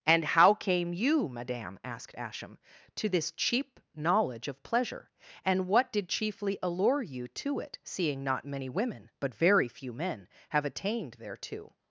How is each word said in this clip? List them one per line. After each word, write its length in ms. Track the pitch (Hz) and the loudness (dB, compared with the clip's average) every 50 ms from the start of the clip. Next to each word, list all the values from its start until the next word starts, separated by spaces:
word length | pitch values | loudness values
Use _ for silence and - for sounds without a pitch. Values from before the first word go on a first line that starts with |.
| _ | _
"And 200 | 156 165 165 156 | 4 4 4 2
how 280 | 143 - 170 170 196 214 | 2 6 8 8 8 8
came 400 | - - 202 180 175 175 170 175 | 4 2 0 2 2 0 -2 -2
you, 360 | 175 220 277 320 311 214 139 | 0 0 2 2 2 0 0
Madame," 500 | 123 120 123 123 123 120 110 90 98 101 - | -4 -6 -4 -4 -4 -4 -6 -10 -10 -10 -10
asked 320 | 127 120 120 - - - | -10 -8 -10 -12 -14 -10
Ascham, 400 | - 120 110 - - - 95 107 _ _ - - - - - _ | -8 -8 -8 -8 -10 -12 -12 -14 _ _ -20 -20 -20 -20 -14 _
"to 120 | - - | -4 -2
this 240 | 208 175 175 151 - | 0 0 0 0 -2
cheap 480 | _ - - - 233 247 277 _ _ - _ _ _ | _ -2 -2 0 0 -2 -2 _ _ -20 _ _ _
knowledge 540 | 151 151 165 185 214 202 135 120 117 - | -4 0 2 2 2 2 0 -2 -6 -6
of 160 | 143 131 _ _ | -8 -8 _ _
pleasure, 480 | - - 240 254 - - - - _ _ _ - - - - _ | 0 0 0 0 0 -4 -10 -12 _ _ _ -20 -20 -20 -4 _
and 220 | 185 185 190 185 | 2 2 2 2
what 240 | 180 196 233 262 - | 4 4 4 4 4
did 180 | - 208 190 - | -2 -2 -2 -2
chiefly 480 | - - 214 214 196 - 208 196 196 - - | -4 -2 -2 -2 -2 -2 -2 -2 -2 -2 -2
allure 380 | 180 175 180 190 233 269 294 | -2 0 2 2 2 2 2
you 260 | 240 156 131 123 123 | -2 -4 -6 -6 -6
to 320 | 127 _ - - 277 285 180 | -6 _ -6 -4 -2 -2 -2
it, 180 | - - - - _ | -4 -6 -10 -16 _
seeing 400 | - - - 175 151 139 135 135 | -10 -4 0 0 0 0 -2 0
not 220 | 135 131 120 - | -2 -2 -2 -2
many 240 | 139 139 139 135 131 | -6 -6 -6 -6 -4
women, 420 | 123 175 240 254 151 113 95 - _ _ | -2 -2 -2 -2 -4 -8 -14 -20 _ _
but 160 | - 131 - | -6 -6 0
very 320 | - 165 180 202 190 135 | 2 4 6 6 4 2
few 260 | 120 - - 139 127 117 | 0 -4 -8 -10 -8 -6
men, 340 | 123 165 185 139 101 90 _ _ - - _ | -4 -4 -4 -4 -6 -10 _ _ -20 -12 _
have 160 | - 151 139 | 0 0 0
attained 500 | 143 - - - 202 226 240 175 123 113 - | 0 -6 -4 -4 -4 -2 -2 -6 -8 -10 -10
thereto?" 560 | 113 107 98 - - - - 92 78 - _ _ _ _ | -10 -10 -10 -10 -8 -8 -8 -8 -8 -12 _ _ _ _